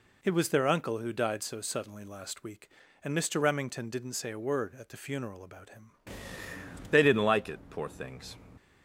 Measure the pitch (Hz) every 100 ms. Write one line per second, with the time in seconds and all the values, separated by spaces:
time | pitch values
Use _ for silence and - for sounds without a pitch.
0 | _ _ 202 170 160 147 135 165 139 113
1 | 117 113 113 107 - 113 - 120 104 104
2 | 101 101 92 - 117 104 - - - _
3 | 147 156 160 160 147 143 131 - 117 123
4 | 127 123 120 107 120 143 101 127 117 120
5 | - 139 117 92 92 98 98 113 110 _
6 | - - - - - - - - - 151
7 | 143 113 107 110 - 73 - - 73 -
8 | 65 64 - - - - _ _